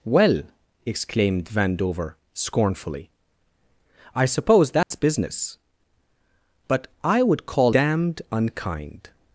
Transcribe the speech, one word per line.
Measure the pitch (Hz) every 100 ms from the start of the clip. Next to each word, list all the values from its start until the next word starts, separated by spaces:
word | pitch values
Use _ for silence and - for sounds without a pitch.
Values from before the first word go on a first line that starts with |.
"Well," | 110 143 208 87 - _ _ _
exclaimed | - 104 - 110 101 92
Vandover | 82 107 98 90 92 87 78 - _
scornfully, | - - 120 104 92 - 71 - _ _ _ _ _ _ _ _ _ -
"I | 123
suppose | 127 - - 220 143
that's | 151 180
business, | - 147 151 82 - - - _ _ _ _ _ _ _ _ _ _ -
but | 131 - _
I | 160 226
would | 254 156 -
call | - 123
damned | 120 147 160 170 165 -
unkind!" | 110 113 - 98 78 73 82 - _ _